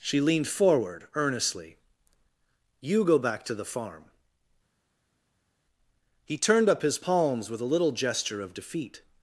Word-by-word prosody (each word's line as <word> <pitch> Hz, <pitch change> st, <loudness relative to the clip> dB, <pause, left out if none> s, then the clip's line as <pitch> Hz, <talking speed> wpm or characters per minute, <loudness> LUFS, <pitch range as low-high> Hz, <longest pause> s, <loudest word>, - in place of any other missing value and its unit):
She 145 Hz, -, +1 dB
leaned 155 Hz, +1 st, +2 dB
forward, 180 Hz, -, +2 dB
earnestly. 120 Hz, -, -2 dB, 1.0 s
"You 210 Hz, +10 st, +1 dB
go 160 Hz, -3 st, +5 dB
back 120 Hz, -4 st, -4 dB
to -, -, -4 dB
the -, -, -9 dB
farm." -, -, -9 dB, 2.2 s
He 150 Hz, -, -6 dB
turned 215 Hz, -, +4 dB
up -, -, +3 dB
his 150 Hz, -2 st, +1 dB
palms 145 Hz, -, 0 dB
with 115 Hz, 0 st, -8 dB
a 120 Hz, +1 st, -4 dB
little 165 Hz, -2 st, +2 dB
gesture 120 Hz, -4 st, -2 dB
of 95 Hz, -2 st, -11 dB
defeat. -, -, -10 dB
145 Hz, 135 wpm, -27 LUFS, 115-165 Hz, 2.2 s, go